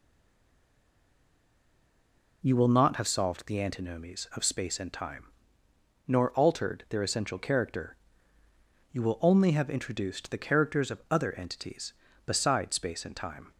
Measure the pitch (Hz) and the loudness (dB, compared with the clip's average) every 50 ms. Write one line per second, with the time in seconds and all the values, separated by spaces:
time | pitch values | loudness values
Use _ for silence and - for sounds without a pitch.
0 | _ _ _ _ _ _ _ _ _ _ _ _ _ _ _ _ _ _ _ _ | _ _ _ _ _ _ _ _ _ _ _ _ _ _ _ _ _ _ _ _
1 | _ _ _ _ _ _ _ _ _ _ _ _ _ _ _ _ _ _ _ _ | _ _ _ _ _ _ _ _ _ _ _ _ _ _ _ _ _ _ _ _
2 | _ _ _ _ _ _ _ _ - 131 127 120 120 120 120 123 135 151 - - | _ _ _ _ _ _ _ _ 2 4 6 6 6 6 8 6 6 6 4 0
3 | 110 - - - 98 90 87 - - - 104 101 101 95 85 - 92 87 85 82 | -4 -2 0 0 0 0 -2 -6 -8 -6 -4 -2 -2 -4 -4 -6 -10 -10 -10 -12
4 | 82 85 92 - - - - - - - - - 95 87 - - 95 85 - - | -12 -12 -12 -12 -12 -10 -8 -4 -2 -2 -2 -2 -6 -6 -6 -8 -8 -10 -8 -8
5 | 92 78 69 65 - - _ _ _ _ _ _ _ _ _ _ _ _ _ _ | -8 -8 -8 -14 -18 -20 _ _ _ _ _ _ _ _ _ _ _ _ _ _
6 | _ - 127 127 123 - - 131 143 170 160 - 104 98 98 - - _ - 104 | _ 0 2 2 2 2 2 4 4 4 4 2 -4 -4 -6 -8 -10 _ -4 -2
7 | 101 92 - 117 104 - 98 92 - - 143 127 110 - - 90 80 - - _ | -2 -2 -2 -4 -4 -4 -6 -8 -2 0 2 0 0 0 -4 -8 -8 -8 -16 _
8 | _ _ _ _ _ _ _ _ _ _ _ _ _ _ _ _ _ _ - 127 | _ _ _ _ _ _ _ _ _ _ _ _ _ _ _ _ _ _ -6 -2
9 | 113 113 110 - - 175 190 196 190 185 151 151 139 139 139 123 - - 110 110 | 0 0 0 4 4 6 8 8 6 6 4 2 0 0 -2 -6 -4 -4 -4 -4
10 | 101 92 - - - - - - - - 143 151 151 139 - 147 135 120 127 - | -4 -4 -4 -8 -8 -8 -10 -8 0 2 4 4 4 2 0 -2 -2 -2 -6 -12
11 | - _ 156 160 143 98 - - 90 82 - - - - - - - - _ _ | -4 _ 0 0 0 -2 -4 -6 -10 -10 -10 -10 -10 -12 -10 -10 -12 -14 _ _
12 | _ _ _ _ _ - - - - 143 135 110 92 90 - - - 87 82 - | _ _ _ _ _ -4 -2 0 2 2 2 2 0 -2 -4 -4 -4 -4 -8 -8
13 | - 85 85 - - 87 73 71 - - _ | -10 -10 -10 -8 -10 -10 -10 -12 -18 -20 _